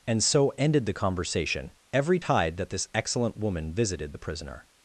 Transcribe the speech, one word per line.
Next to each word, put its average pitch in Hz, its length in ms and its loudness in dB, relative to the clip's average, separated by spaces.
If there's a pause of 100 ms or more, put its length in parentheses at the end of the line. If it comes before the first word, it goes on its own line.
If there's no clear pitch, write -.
And 113 160 2
so 139 340 4
ended 147 280 4
the 98 80 0
conversation 85 760 -2 (220)
every 156 260 4
tide 95 400 2
that 92 140 -6
this - 240 -4
excellent 113 420 -2
woman 87 360 -4
visited 82 420 -2
the - 60 -14
prisoner. 73 480 -10 (180)